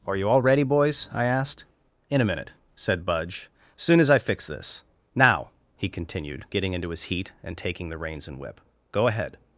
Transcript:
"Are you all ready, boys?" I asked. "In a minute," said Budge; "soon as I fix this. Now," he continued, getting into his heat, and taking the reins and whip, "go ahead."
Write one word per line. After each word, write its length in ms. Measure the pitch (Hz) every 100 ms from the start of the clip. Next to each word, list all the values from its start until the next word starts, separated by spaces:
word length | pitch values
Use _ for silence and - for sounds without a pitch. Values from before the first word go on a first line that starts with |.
| -
"Are 80 |
you 140 | 98 98
all 120 | 131
ready, 220 | 127 135
boys?" 440 | 135 143 147 143 -
I 120 | -
asked. 400 | 120 131 135 - - _ _ _ _
"In 120 | 143
a 100 | 110
minute," 220 | 78 - - _
said 320 | - - 92
Budge; 460 | 90 82 85 - - _ _
"soon 240 | - - 170
as 100 | 147
I 80 | 139
fix 300 | - 95 -
this. 360 | 71 - - _ _ _
Now," 360 | 123 131 85 60 _ _
he 140 | _ 95
continued, 560 | - 82 90 73 71 -
getting 220 | 101 95
into 180 | 90 85
his 140 | 82
heat, 280 | - 90 - _
and 140 | 95 87
taking 320 | - 87 85
the 80 | 80
reins 300 | 80 78 76
and 120 | 67
whip, 220 | 69 - _ _ _
"go 160 | 101 117
ahead." 280 | 110 78 - _